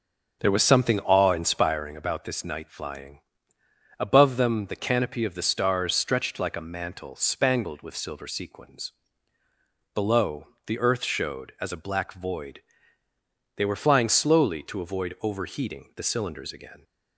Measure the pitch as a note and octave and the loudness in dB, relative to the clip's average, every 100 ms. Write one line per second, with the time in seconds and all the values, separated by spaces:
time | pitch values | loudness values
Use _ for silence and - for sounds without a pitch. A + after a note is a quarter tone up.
0 | _ _ _ _ G#2 G2 - B2+ B2 G#2 | _ _ _ _ 2 2 6 6 6 0
1 | - F#2+ G2 F2 E2 - E2+ D#2 D2+ D2+ | 6 6 6 4 -2 2 2 2 -6 -6
2 | F2 D#2 - - F2 D#2 D#2+ - D2 C#2 | -6 -4 -6 -8 -6 -8 -10 -10 -8 -8
3 | C#2 D2 _ _ _ _ _ _ _ - | -14 -18 _ _ _ _ _ _ _ -8
4 | B2 C#3 C#3 B2 A#2+ A2+ G2 - - B2 | 6 8 8 4 2 0 -4 -8 -2 0
5 | B2 B2 A2 F2 - - F#2+ F#2 F2+ - | 0 -2 -4 -2 -2 0 0 0 0 -2
6 | - B2+ - - F2+ F2+ E2 F2 F2 - | 0 -2 -2 -4 -4 -4 -8 -8 -8 -8
7 | C2+ C2 - - C3 B2+ F#2 D2+ E2 - | -14 -4 -4 0 2 2 -2 -8 -10 -10
8 | - D2+ D2 - F2 - - C2+ - _ | -10 -10 -10 -10 -10 -14 -20 -14 -14 _
9 | _ _ _ _ _ _ _ _ _ - | _ _ _ _ _ _ _ _ _ -4
10 | G2+ A#2 F#2 D2+ - _ - A2+ A#2+ B2 | 2 2 2 -4 -14 _ -8 0 0 0
11 | - - D#2+ C2+ C2 - G2 E2+ G2 F#2+ | -2 -2 -4 -4 -12 -8 -8 -6 -4 -4
12 | F2+ F2+ F#2 F2 C#2+ - _ _ _ _ | -4 -8 -6 -6 -8 -14 _ _ _ _
13 | _ _ _ _ _ - G2+ G2+ D3+ C3+ | _ _ _ _ _ -4 -2 0 4 4
14 | A2+ - D3 D#3+ B2 D#2+ - G2+ F2 F#2+ | 4 2 4 4 4 0 -6 -8 -4 -4
15 | F2+ F2 G#2+ G2 F2 - B2 C#2 - - | -4 -4 -4 -4 -6 -6 -6 -6 -14 -8
16 | - A#2+ G2 C#2+ C2+ - - - _ _ | -6 -4 -4 -6 -12 -14 -18 -20 _ _
17 | _ | _